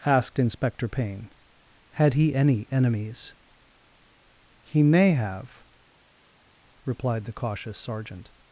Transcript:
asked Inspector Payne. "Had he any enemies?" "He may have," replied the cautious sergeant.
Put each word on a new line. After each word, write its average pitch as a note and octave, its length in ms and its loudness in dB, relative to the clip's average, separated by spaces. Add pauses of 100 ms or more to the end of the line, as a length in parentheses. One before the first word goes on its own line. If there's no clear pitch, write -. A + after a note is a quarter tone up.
asked C3+ 340 2
Inspector B2 480 -2
Payne. G#2 420 -6 (600)
"Had D3 240 2
he D3+ 180 2
any C3+ 380 2
enemies?" A#2 640 -2 (1300)
"He D3+ 200 0
may F3 300 4
have," G#2+ 500 -4 (1200)
replied A#2+ 400 -2
the A2+ 80 -10
cautious G#2+ 460 -6
sergeant. A2 500 -10 (220)